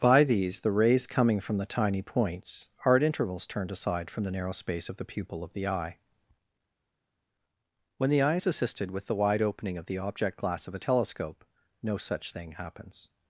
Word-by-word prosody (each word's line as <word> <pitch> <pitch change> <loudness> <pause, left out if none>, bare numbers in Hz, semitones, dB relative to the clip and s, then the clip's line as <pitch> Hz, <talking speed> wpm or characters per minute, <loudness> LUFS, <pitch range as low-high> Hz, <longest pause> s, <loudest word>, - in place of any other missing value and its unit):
By 130 +4 +9
these 95 -8 +1
the 110 - +1
rays 115 +5 +6
coming 115 -4 +3
from 105 +1 -3
the 100 - -2
tiny 100 -4 0
points 95 -4 -2
are 125 - +7
at 130 - +5
intervals 95 - 0
turned 100 -2 -5
aside 85 -2 0
from 110 - -5
the 95 - -4
narrow 95 0 -4
space 85 -2 -1
of - - -8
the - - -7
pupil 80 +1 -8
of 85 - -12
the 100 -1 -4
eye. 85 -3 -3 2.0
When 135 0 +2
the 145 -1 +4
eye 150 +4 +3
is 180 +2 0
assisted 120 - +1
with 95 0 -6
the 115 - -2
wide 105 +1 +3
opening 100 -3 -2
of 85 0 -10
the 95 -1 -4
object 100 +1 -3
glass 90 -2 -3
of 95 - -11
a 95 - -4
telescope 125 -4 0 0.4
no 105 -2 -2
such - - -2
thing 85 -2 -10
happens. - - -12
100 Hz, 200 wpm, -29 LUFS, 95-120 Hz, 2.0 s, By